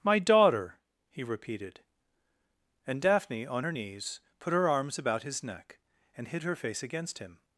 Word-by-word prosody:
My 210 0 +6
daughter!" 205 - +6 0.3
he 135 - -9
repeated. 110 -4 -8 1.1
And 130 +1 -4
Daphne, 185 - +2
on 125 0 -4
her 170 +4 -3
knees, 100 -8 -7 0.2
put 175 - -5
her 180 +1 +4
arms 140 -1 0
about 110 0 -1
his 140 -1 -5
neck 105 -9 -12 0.4
and 120 -1 -10
hid 170 0 -6
her 175 +1 -2
face 110 - -5
against 160 +6 -6
him. 90 -4 -15
135 Hz, 165 wpm, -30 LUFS, 110-170 Hz, 1.1 s, My